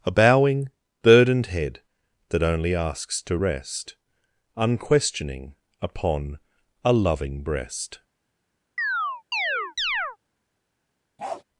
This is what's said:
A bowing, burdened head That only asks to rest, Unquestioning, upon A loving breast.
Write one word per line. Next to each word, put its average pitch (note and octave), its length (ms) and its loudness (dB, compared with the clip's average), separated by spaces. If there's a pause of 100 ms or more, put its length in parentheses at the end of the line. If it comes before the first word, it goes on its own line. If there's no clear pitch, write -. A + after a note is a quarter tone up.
A - 80 -2
bowing, C3+ 600 4 (340)
burdened B2 440 8
head D#2 340 -4 (480)
That D#2+ 140 0
only E2 300 0
asks E2 500 -6
to F2+ 140 -4
rest, E2 600 -6 (600)
Unquestioning, A2 1000 -2 (260)
upon D2 560 -4 (460)
A B2 100 2
loving D2 480 -2
breast. - 580 -8 (3500)